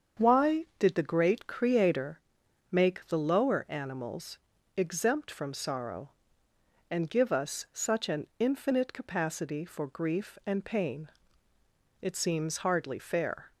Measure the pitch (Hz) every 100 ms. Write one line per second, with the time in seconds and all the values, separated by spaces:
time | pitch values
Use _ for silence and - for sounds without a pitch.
0 | _ - 226 262 302 311 330 _ 190 175
1 | 151 165 170 214 - - 240 247 185 143
2 | 139 160 _ _ _ _ _ 180 185 185
3 | - 165 151 185 269 175 - 151 135 131
4 | 120 170 - - _ _ _ - 170 175
5 | 226 302 - - 143 135 - 131 120 90
6 | 139 _ _ _ _ _ _ _ _ 170
7 | 160 233 254 135 147 - - - - 220
8 | - 151 - _ 247 277 - 254 254 -
9 | - 175 160 - 147 151 175 - 143 -
10 | 165 175 - - - 196 - 220 165 131
11 | 151 _ _ _ _ _ _ _ _ _
12 | 185 - 185 165 160 - 185 175 135 113
13 | - 170 143 - - _